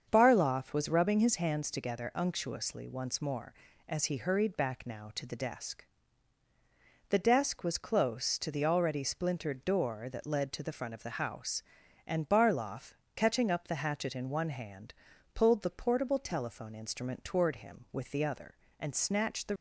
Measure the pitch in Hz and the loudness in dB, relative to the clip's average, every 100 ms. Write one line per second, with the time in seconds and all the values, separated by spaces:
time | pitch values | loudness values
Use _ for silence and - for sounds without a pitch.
0 | _ 220 247 233 143 131 - 147 143 165 | _ 8 10 8 6 2 0 -2 2 4
1 | 180 208 233 196 170 151 151 - 123 120 | 4 4 4 2 0 0 -2 -4 -6 -6
2 | 120 - 180 - 131 117 - 120 120 127 | -4 -2 -2 -2 -6 -6 -6 -8 -8 -6
3 | 127 - 147 123 - - - _ - 156 | -4 -4 -4 -4 -8 -20 -20 _ -8 -4
4 | - 139 180 190 214 - 135 127 123 107 | -2 -2 0 2 0 0 -2 -2 -8 -10
5 | 107 - 127 120 127 - - - _ _ | -10 -10 -10 -6 -6 -6 -12 -14 _ _
6 | _ _ _ _ _ _ _ _ _ _ | _ _ _ _ _ _ _ _ _ _
7 | _ 202 226 254 285 - 175 - - 214 | _ 2 6 4 2 -2 -4 -4 0 2
8 | 131 113 - - - 143 151 175 170 147 | 2 0 -4 -4 -4 0 2 2 2 0
9 | 135 - 180 175 156 131 175 190 127 107 | -4 -2 -2 -2 -4 -4 0 2 0 -2
10 | 123 127 - 147 139 - 143 - 120 113 | -8 -8 -2 -2 -2 -4 -8 -6 -8 -8
11 | 120 - 135 - - - _ - _ _ | -10 -4 -4 -4 -8 -8 _ -20 _ _
12 | - 165 151 208 233 143 107 110 - _ | -4 -4 2 4 6 4 -2 -8 -14 _
13 | _ - 220 220 226 175 - 156 151 147 | _ 0 2 2 2 0 -2 -2 -2 -2
14 | 135 127 127 147 165 127 107 98 110 - | -4 -4 -4 -2 -4 -6 -10 -14 -18 -20
15 | - - _ - 226 226 - - - 247 | -20 -20 _ 2 4 4 0 -2 0 0
16 | 262 269 - 165 117 - 110 110 110 - | 2 -2 0 -4 -4 -8 -10 -10 -10 -6
17 | 127 127 - 180 170 143 107 92 - 135 | -6 -6 -2 2 2 0 -14 -18 -8 -8
18 | 127 143 151 - - _ _ _ 151 - | -4 -2 -2 -4 -12 _ _ _ -6 -4
19 | - 202 214 - - 202 | -2 0 -2 -4 -6 -6